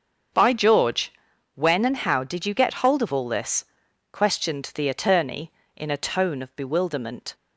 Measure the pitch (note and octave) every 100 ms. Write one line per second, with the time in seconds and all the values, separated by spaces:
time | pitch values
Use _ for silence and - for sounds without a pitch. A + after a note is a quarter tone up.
0 | _ _ _ - A3 B3 G#3 G#3 A#2+ -
1 | - _ _ _ _ - D#3+ F3+ B3 C4+
2 | F#3 C#3 C3+ F3+ G3+ G#3 B3+ - B3+ C#4+
3 | B3+ C#3 A#2+ A2 - - - _ _ _
4 | _ - G#3 - - C#3+ C#3 - C#3+ C3
5 | - F#3 C#3+ - E3 _ _ - D#3 C#3+
6 | - F#3 F#3+ C#3 C3 - C3 D#3+ F3+ C#3
7 | A2+ B2 - - _